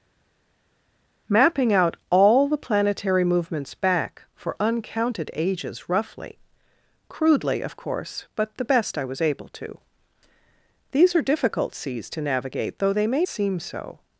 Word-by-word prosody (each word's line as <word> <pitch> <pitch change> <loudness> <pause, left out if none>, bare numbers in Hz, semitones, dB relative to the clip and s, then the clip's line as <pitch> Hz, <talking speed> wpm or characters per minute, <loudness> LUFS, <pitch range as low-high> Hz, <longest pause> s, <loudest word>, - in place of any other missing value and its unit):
Mapping 250 +1 +4
out 180 -4 +3
all 210 +10 +6
the 300 +1 0
planetary 205 -6 +1
movements 170 -5 -2
back 185 -3 -1
for - - -7
uncounted 225 -4 -2
ages 180 +4 -4
roughly, 195 +5 -3 0.7
crudely, 315 -3 +2
of - - -7
course, - - -7
but 215 0 -3
the 255 - -3
best 245 - +1
I 145 - -1
was 130 +2 -7
able 155 -3 -1
to. - - -11 1.2
These 355 +5 +5
are - - +4
difficult 275 -5 0
seas 125 -6 -7
to 160 - -5
navigate, 135 -3 -3
though 195 0 +2
they 210 +1 +1
may 275 +9 +1
seem 200 - -2
so. - - -10
205 Hz, 135 wpm, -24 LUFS, 175-245 Hz, 1.2 s, all